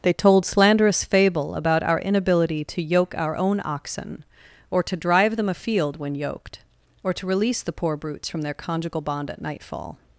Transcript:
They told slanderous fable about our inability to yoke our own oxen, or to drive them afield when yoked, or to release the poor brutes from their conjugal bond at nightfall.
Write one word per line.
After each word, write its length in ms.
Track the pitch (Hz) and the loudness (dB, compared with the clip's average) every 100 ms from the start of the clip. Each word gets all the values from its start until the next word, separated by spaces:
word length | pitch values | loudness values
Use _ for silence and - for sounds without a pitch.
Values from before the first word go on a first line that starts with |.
They 100 | 185 | 0
told 320 | 175 202 190 | 4 6 6
slanderous 580 | 180 - 196 220 214 190 | 4 4 6 6 4 2
fable 520 | - 190 196 170 147 | 2 4 4 2 -4
about 280 | 170 160 160 | -2 0 0
our 160 | - 165 | 2 -2
inability 640 | 190 202 185 175 160 156 | 0 0 2 2 2 -2
to 160 | 151 - | -4 -6
yoke 340 | 156 180 180 - | 0 0 0 -4
our 200 | 156 - | -6 -2
own 240 | 190 202 | -2 -2
oxen, 600 | - 143 - - - - - _ - - _ | -4 -6 -8 -10 -10 -14 -16 _ -20 -20 _
or 140 | 185 | -2
to 140 | - 175 | -2 -4
drive 400 | 175 180 214 220 | 2 4 4 0
them 100 | 202 | -4
afield 500 | 175 - 214 147 151 | -4 -2 0 0 -4
when 180 | 143 | -6
yoked, 460 | 143 143 - - - _ _ _ _ | -4 -6 -8 -14 -20 _ _ _ _
or 100 | 190 | -4
to 120 | 180 | -4
release 360 | 190 190 226 240 | -2 0 2 0
the 100 | - | -4
poor 240 | - 165 | -2 -2
brutes 320 | 151 156 147 - | -2 -6 -8 -6
from 160 | 160 | -4
their 120 | 147 | -4
conjugal 480 | 143 - 165 165 160 | -6 -4 -4 -2 -4
bond 280 | 147 143 143 | -4 -6 -6
at 120 | - | -8
nightfall. 580 | 156 147 - 71 73 - _ | -10 -10 -10 -10 -10 -14 _